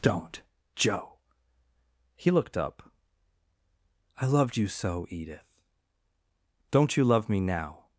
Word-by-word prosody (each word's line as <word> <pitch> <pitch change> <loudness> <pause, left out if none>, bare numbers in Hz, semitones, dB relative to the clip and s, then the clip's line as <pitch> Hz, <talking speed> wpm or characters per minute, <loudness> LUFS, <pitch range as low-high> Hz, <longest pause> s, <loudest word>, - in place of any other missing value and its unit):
"Don't, - - -1 0.3
Joe!" - - 0 1.0
He 175 - +2
looked 165 -4 +1
up. - - -6 1.2
"I 130 - -3
loved 135 -2 +3
you 105 -3 +1
so, 90 -3 -5
Edith!" 80 -3 -13 1.1
"Don't 145 +2 +4
you 140 - +5
love 115 -3 +4
me 100 -3 +1
now?" 85 -5 -4
110 Hz, 115 wpm, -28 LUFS, 85-135 Hz, 1.2 s, you